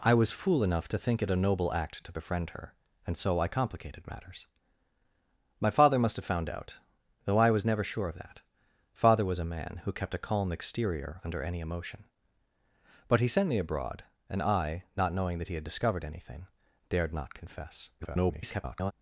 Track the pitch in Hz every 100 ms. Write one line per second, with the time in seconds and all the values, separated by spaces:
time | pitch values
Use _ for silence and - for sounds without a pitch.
0 | 120 120 110 - 190 160 98 85 - 107
1 | - 113 95 92 98 92 90 85 78 -
2 | - 82 - 87 82 - - _ _ _
3 | - 85 101 87 85 - 127 82 73 -
4 | - 107 92 - - _ _ _ _ _
5 | _ _ _ _ _ _ 107 123 147 131
6 | 117 - - 87 80 50 - - _ _
7 | _ _ - 104 117 110 101 107 98 -
8 | 92 80 - - _ _ _ _ _ -
9 | 113 110 95 87 85 82 - 87 - -
10 | 95 90 - 104 95 82 - - 110 78
11 | 71 78 85 82 78 87 80 85 - -
12 | - _ _ _ _ _ _ _ _ -
13 | _ 117 120 196 196 113 80 76 64 -
14 | - _ _ 95 85 101 76 85 - -
15 | 92 92 92 87 82 82 76 - 120 92
16 | 73 80 - 62 92 _ _ _ _ 90
17 | 80 78 67 - 80 - 76 - - _
18 | - 80 90 73 - 101 65 - 95 -